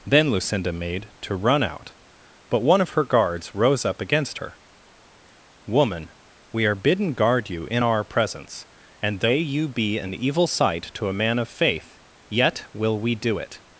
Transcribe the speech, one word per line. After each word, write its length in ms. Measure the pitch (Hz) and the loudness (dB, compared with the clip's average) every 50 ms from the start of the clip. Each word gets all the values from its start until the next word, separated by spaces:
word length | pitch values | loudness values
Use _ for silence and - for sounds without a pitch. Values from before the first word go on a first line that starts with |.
| - | 0
Then 260 | - 135 151 156 147 | 4 4 4 4 4
Lucinda 420 | 110 95 - - 107 98 90 92 85 | 0 0 0 -2 -2 -2 -2 -2 -4
made 360 | 85 87 87 87 95 104 - - - | -4 -4 -4 -6 -6 -8 -10 -18 -16
to 140 | - - 101 | -8 -6 -6
run 260 | 92 98 117 139 147 | 0 2 2 2 2
out, 320 | 127 87 - - - - - - - - - - - - - - - - | 0 -2 -4 -10 -16 -18 -20 -20 -20 -20 -20 -20 -20 -20 -20 -20 -6 -2
but 140 | - 110 110 | -2 0 4
one 180 | 139 180 202 | 4 4 4
of 100 | 185 - | 4 0
her 120 | - 160 143 | 0 -2 0
guards 500 | - - 117 104 87 87 85 - - - | 4 4 4 4 4 0 -6 -8 -8 0
rose 320 | 101 110 131 143 127 - | 2 2 2 2 2 0
up 160 | 98 92 - | -4 -4 -4
against 380 | 98 95 147 156 143 - - | -2 -2 0 -2 -2 -4 -8
her. 220 | - - - - - - - - - - - - - - - - - - - - - - - - - - | -12 -12 -14 -14 -20 -20 -20 -20 -20 -20 -20 -20 -20 -20 -20 -20 -20 -20 -20 -20 -20 -20 -20 -20 -18 -8
"Woman, 440 | - 104 139 147 110 90 85 78 78 - - - - - - - - | 0 2 2 2 2 0 -6 -10 -12 -16 -20 -20 -20 -20 -20 -18 -6
we 140 | - 113 110 | -2 0 2
are 100 | 107 104 | 2 0
bidden 380 | 98 98 139 180 190 208 180 123 | 2 2 2 2 2 0 -2 0
guard 360 | - 107 117 123 123 110 - | 2 2 4 4 2 0 -4
you 160 | 90 82 80 | -8 -6 -6
in 180 | - 117 120 | -4 -2 0
our 220 | 123 117 113 107 104 | 2 2 2 0 -2
presence, 600 | - - 120 110 101 - 80 - - - - - - - - - - - - | 0 0 0 0 0 -2 -12 -14 -16 -18 -18 -18 -20 -20 -20 -20 -20 -10 -4
and 180 | - 104 104 92 | -4 -4 -2 0
though 100 | - 113 | 2 2
you 380 | 123 151 170 147 139 147 156 | 2 2 0 -2 -2 -2 -2
be 300 | 151 120 123 110 104 104 | -2 -2 -2 0 0 -2
an 160 | 107 - 95 95 | -2 -4 -6 -6
evil 340 | - 120 135 143 165 175 | -4 -4 -2 2 2 0
sight 440 | 160 - - 139 104 85 87 - - - | 0 2 2 2 2 2 -2 -6 -10 -8
to 120 | - 110 | -4 -4
a 60 | 98 98 | -2 -2
man 240 | 98 110 113 117 | 0 0 0 0
of 100 | 123 117 | 0 -2
faith, 500 | - - - 165 143 87 76 - - - - - - - - - | -4 -2 0 0 0 0 -2 -8 -14 -20 -20 -20 -20 -20 -20 -14
yet 380 | - 107 113 123 160 - - - - - | -4 0 2 2 2 0 -4 -16 -12 -6
will 260 | 107 110 110 110 104 | -2 0 0 0 0
we 160 | 107 120 117 | 0 -2 -2
do 220 | 104 117 120 104 | -2 -2 -2 -2
it." 240 | 85 69 - - - - - - | -2 -4 -10 -14 -20 -20 -20 -20